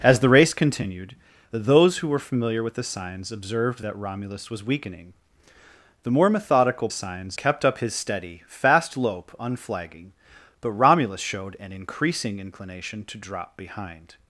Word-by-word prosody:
As 125 0 +8
the 130 0 +4
race 155 +5 +8
continued, 95 - -2 0.4
those 150 - +5
who 165 - -4
were 145 -1 0
familiar 115 -4 -3
with 115 0 -5
the 125 - -6
signs 95 -4 -8
observed 115 +3 -4
that 105 -1 -8
Romulus 100 0 -10
was 110 -3 -10
weakening. 100 - -6 0.9
The 120 - -6
more 170 +11 +5
methodical 125 - +2
signs 95 0 -8
kept 145 +1 0
up 135 - +3
his 115 -5 -4
steady, 90 -4 -6
fast 165 +3 +3
lope 100 -8 -4
unflagging, 90 -8 -8 0.5
but 120 - -4
Romulus 120 - +4
showed 95 -2 -7
an 100 -1 -15
increasing 110 - -4
inclination 95 +2 -12
to 110 - -12
drop 100 -4 -11
behind. 90 -3 -14
110 Hz, 150 wpm, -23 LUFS, 95-130 Hz, 0.9 s, As